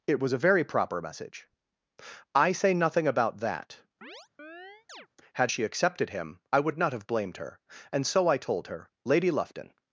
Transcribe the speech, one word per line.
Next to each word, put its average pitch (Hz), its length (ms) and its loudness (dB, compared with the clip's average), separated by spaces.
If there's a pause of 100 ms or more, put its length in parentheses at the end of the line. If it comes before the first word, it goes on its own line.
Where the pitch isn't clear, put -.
"It 147 120 4
was 131 140 2
a 135 140 2
very 185 160 6
proper 92 360 0
message." - 480 -12 (840)
"I 156 200 6
say 190 200 4
nothing 170 320 2
about 123 320 2
that. 101 440 -6 (1500)
Had 123 180 0
she - 140 -4
accepted 135 480 -2
him 85 300 -10 (120)
I 135 60 4
would 147 180 0
not 160 160 -2
have 113 140 -10
blamed 104 300 -2
her: - 240 -12 (320)
and 139 120 0
so 180 220 0
I 156 100 4
told 98 300 -4
her, 85 240 -12 (140)
Lady 170 260 4
Lufton." - 440 -4 (180)